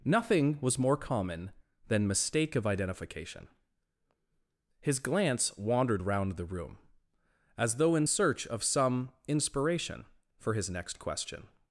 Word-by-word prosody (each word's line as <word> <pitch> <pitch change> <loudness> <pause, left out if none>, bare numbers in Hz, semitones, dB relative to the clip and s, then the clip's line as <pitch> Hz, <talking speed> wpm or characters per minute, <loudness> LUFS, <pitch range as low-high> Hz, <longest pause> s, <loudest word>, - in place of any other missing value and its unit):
Nothing 155 -11 +3
was 130 +1 +1
more 130 +3 +4
common 90 - -4 0.4
than 105 -2 +2
mistake 150 +11 +2
of 120 -5 0
identification. 100 -2 -5 1.3
His 145 -3 +1
glance 165 - +1
wandered 115 0 +1
round 95 -1 -2
the 85 - -6
room, 85 0 -10 0.8
as 115 0 +1
though 160 +4 +4
in 150 -1 +3
search 155 0 +2
of 115 -3 -6
some 130 -2 +2
inspiration 150 +2 -1 0.3
for 110 - -3
his 105 -4 -2
next 90 -1 -7
question. - - -6
125 Hz, 130 wpm, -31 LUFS, 100-145 Hz, 1.3 s, more